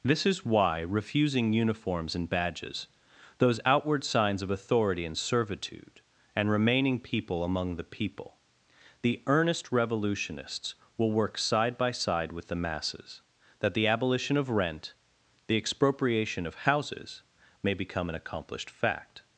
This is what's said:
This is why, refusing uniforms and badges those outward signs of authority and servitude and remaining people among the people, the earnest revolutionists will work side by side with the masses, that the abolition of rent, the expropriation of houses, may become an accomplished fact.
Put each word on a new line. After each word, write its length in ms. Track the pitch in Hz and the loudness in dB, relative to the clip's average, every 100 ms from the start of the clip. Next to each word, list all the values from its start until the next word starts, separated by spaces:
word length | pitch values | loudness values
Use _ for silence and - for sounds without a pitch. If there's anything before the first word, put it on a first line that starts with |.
This 220 | 120 160 | 2 2
is 180 | 202 185 | 2 0
why, 360 | 120 110 92 82 | 4 6 6 2
refusing 720 | 85 104 104 147 147 135 113 | 0 -2 0 0 2 2 2
uniforms 600 | 110 113 110 - 87 80 | 2 2 0 -2 -2 -2
and 140 | 90 82 | -4 0
badges 580 | 90 87 80 - - - _ _ - - _ | 0 0 -4 -10 -10 -12 _ _ -20 -20 _
those 220 | 123 113 | 2 4
outward 400 | 127 143 151 147 | 4 4 4 -2
signs 380 | - 120 104 98 | 2 2 2 0
of 100 | 95 | -2
authority 540 | 98 - 120 107 87 | -4 2 2 4 0
and 120 | 85 80 | -4 -6
servitude 840 | - 120 107 92 - 50 - - _ _ _ | 0 0 0 -6 -10 -14 -20 -20 _ _ _
and 140 | 110 104 | -2 2
remaining 500 | 107 110 131 135 123 | 4 4 4 2 -2
people 440 | - 113 - 87 | -2 -6 -2 -2
among 340 | 87 92 90 85 | 0 -2 -2 -6
the 60 | |
people, 540 | 87 - 101 - - _ _ _ _ _ - _ | -10 -6 -6 -6 -14 _ _ _ _ _ -20 _
the 200 | 120 117 - | -2 -2 2
earnest 440 | 147 165 170 - | 2 2 -2 0
revolutionists 1040 | 123 117 113 104 101 - 73 - - - - _ - | 0 2 0 -2 -2 -6 -8 -10 -10 -10 -14 _ -2
will 140 | 113 | 0
work 260 | 107 104 - | 2 0 -2
side 400 | - 110 120 120 | 0 2 0 0
by 140 | 127 | -2
side 420 | 120 - 85 82 | -2 -2 0 -2
with 160 | 85 - | -8 -6
the 60 | |
masses, 680 | 87 87 78 - - - - _ _ _ _ | -4 -2 -4 -6 -10 -18 -20 _ _ _ _
that 140 | 107 | -2
the 140 | 110 107 | 2 2
abolition 480 | 113 127 127 - | 2 2 0 2
of 140 | 143 127 | 0 2
rent, 440 | 110 87 80 - - _ _ _ _ - | 2 2 -2 -12 -20 _ _ _ _ 0
the 100 | 110 | 0
expropriation 880 | - - 139 139 131 113 110 - | 0 2 2 2 0 0 0 -4
of 200 | 82 - | -6 -2
houses, 580 | - 147 - - - - _ _ _ _ | 0 0 -2 -10 -12 -18 _ _ _ _
may 100 | 101 | -2
become 360 | 95 92 95 87 | -2 -4 -2 -4
an 60 | |
accomplished 540 | 80 - 82 - - - | -6 -8 -10 -8 -10 -12
fact. 540 | - 113 76 - - _ | -2 -2 -2 -10 -20 _